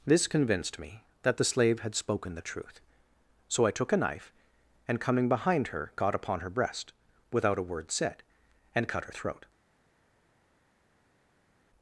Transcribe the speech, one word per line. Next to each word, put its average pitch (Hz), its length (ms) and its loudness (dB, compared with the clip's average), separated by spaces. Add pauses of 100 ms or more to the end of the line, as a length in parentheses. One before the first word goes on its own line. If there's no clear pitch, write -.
This 156 240 4
convinced 110 520 0
me 90 240 -16 (180)
that 123 160 2
the 139 60 2
slave 117 380 4
had 107 120 -6
spoken 101 400 -4
the 80 80 -10
truth, - 400 -12 (680)
so 117 200 4
I 101 40 4
took - 200 -2
a 208 60 4
knife 82 360 -4 (540)
and 120 120 -2
coming 127 300 2
behind 131 380 2
her 78 280 -8
got 101 200 0
upon 92 240 -2
her 92 100 -8
breast - 420 -4 (400)
without 104 280 2
a 92 80 -4
word 82 240 -8
said - 320 -4 (500)
and 117 140 0
cut - 180 -4
her - 80 -14
throat. - 340 -8 (2250)